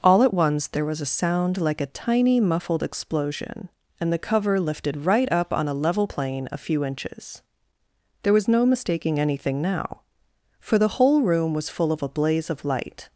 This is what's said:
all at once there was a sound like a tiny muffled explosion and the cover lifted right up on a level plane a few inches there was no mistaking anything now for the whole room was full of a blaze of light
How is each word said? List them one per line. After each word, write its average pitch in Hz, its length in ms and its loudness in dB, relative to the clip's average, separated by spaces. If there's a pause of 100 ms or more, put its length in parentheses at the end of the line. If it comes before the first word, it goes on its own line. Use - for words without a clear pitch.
all 190 200 6
at 254 100 4
once 151 340 2
there 151 180 -4
was 147 160 -4
a 139 140 -2
sound 180 440 0
like 156 200 -2
a - 180 -6
tiny 247 420 2
muffled 170 420 0
explosion - 880 -6 (300)
and 165 120 -2
the 165 140 -4
cover 208 340 0
lifted 151 460 -4
right 233 260 2
up 175 220 0
on 151 140 -2
a 143 80 -2
level 175 320 0
plane 135 480 -4
a - 40 -8
few 147 280 -2
inches - 560 -8 (840)
there 202 80 4
was 208 160 4
no 233 180 4
mistaking 170 540 0
anything 139 420 -2
now 180 420 -4 (560)
for - 180 0
the 208 220 2
whole 285 240 4
room 165 320 2
was 151 160 -4
full 160 200 0
of 156 120 -2
a 135 60 -4
blaze 156 420 0
of 147 120 -6
light - 420 -4 (120)